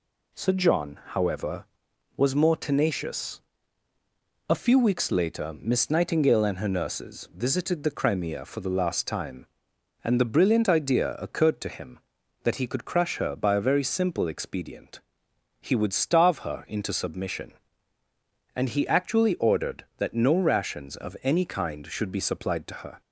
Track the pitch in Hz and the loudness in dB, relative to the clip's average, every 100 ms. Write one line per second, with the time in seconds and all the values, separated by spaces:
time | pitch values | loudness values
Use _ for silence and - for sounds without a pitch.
0 | _ _ _ - - 190 180 90 73 71 | _ _ _ -4 0 4 4 4 0 -10
1 | - 98 90 76 76 90 - _ _ _ | -6 0 0 0 -4 -6 -10 _ _ _
2 | _ - 135 135 156 160 - 139 156 - | _ 0 0 4 2 2 0 2 0 -2
3 | 65 - - - _ _ _ _ _ _ | -6 -8 -10 -12 _ _ _ _ _ _
4 | _ _ _ _ - 165 - 262 240 185 | _ _ _ _ -2 0 4 6 6 2
5 | - 92 85 - 78 78 104 120 - 160 | 0 0 0 -2 -6 -4 -2 0 2 0
6 | 175 165 139 113 104 92 104 95 78 - | 2 2 4 4 2 0 0 0 -2 -6
7 | 110 110 - 87 123 165 - 165 147 - | -10 -14 -16 -4 -2 -2 -2 -2 -2 0
8 | 123 95 85 73 67 - 95 92 87 - | 0 0 -2 -4 -8 -6 -2 0 0 -2
9 | - 101 73 64 - _ _ _ _ _ | -4 -6 -6 -12 -20 _ _ _ _ _
10 | - 123 117 127 196 226 220 165 139 123 | 0 2 2 4 4 4 4 2 2 2
11 | 69 - 98 - 160 - - - 65 62 | 2 -4 -8 2 2 2 -10 -10 -14 -16
12 | _ _ _ _ 120 120 123 135 - 175 | _ _ _ _ -4 -2 -4 -4 -2 -2
13 | 175 - 85 71 104 101 110 143 135 - | 0 -2 -4 0 0 2 2 0 0 -2
14 | 185 104 85 76 - 92 76 58 57 - | -2 0 -2 -4 -6 -6 -6 -12 -18 -20
15 | _ _ _ _ _ _ - 120 104 - | _ _ _ _ _ _ -2 0 2 0
16 | - 165 180 156 82 71 - 107 101 92 | 2 6 6 2 -6 -8 -6 -6 -4 -4
17 | 90 85 95 - - - _ _ _ _ | -4 -4 -6 -6 -10 -16 _ _ _ _
18 | _ _ _ _ _ - 127 135 139 165 | _ _ _ _ _ -4 -2 -2 2 0
19 | - 220 226 - 113 92 76 65 - _ | 2 2 2 2 2 2 0 -6 -18 _
20 | 98 113 123 175 180 110 95 78 69 - | -2 2 4 4 2 0 -2 -8 -10 -10
21 | 90 98 135 165 180 - 85 76 71 - | -10 -4 0 0 0 -2 -4 -4 -10 -6
22 | 101 95 - 90 - 85 - - 76 - | -4 -2 -4 -4 -2 -4 -4 -12 -14 -16
23 | _ | _